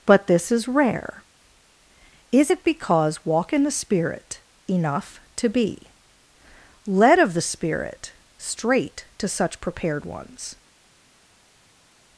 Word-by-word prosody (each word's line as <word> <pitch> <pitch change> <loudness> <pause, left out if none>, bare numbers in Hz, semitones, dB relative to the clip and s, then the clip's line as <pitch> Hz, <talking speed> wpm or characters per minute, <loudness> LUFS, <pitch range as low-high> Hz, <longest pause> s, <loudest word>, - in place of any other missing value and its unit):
But 200 -2 +6
this 170 -1 +2
is 235 0 0
rare. 290 +4 0 1.1
Is 295 +8 +5
it 370 - +1
because 165 - 0
walk 160 +2 0
in 295 -2 +3
the 295 - 0
Spirit" 185 -10 -3 0.3
enough, 175 -3 -3 0.2
to 240 - +1
be" 230 -1 -3 0.9
led 225 - +7
of 330 - +5
the 170 - -1
Spirit" 160 +1 -5 0.3
straight 245 +1 -2
to 210 - -4
such 175 -3 -3
prepared 165 -4 -5
ones? - - -12
200 Hz, 115 wpm, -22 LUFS, 170-250 Hz, 1.1 s, led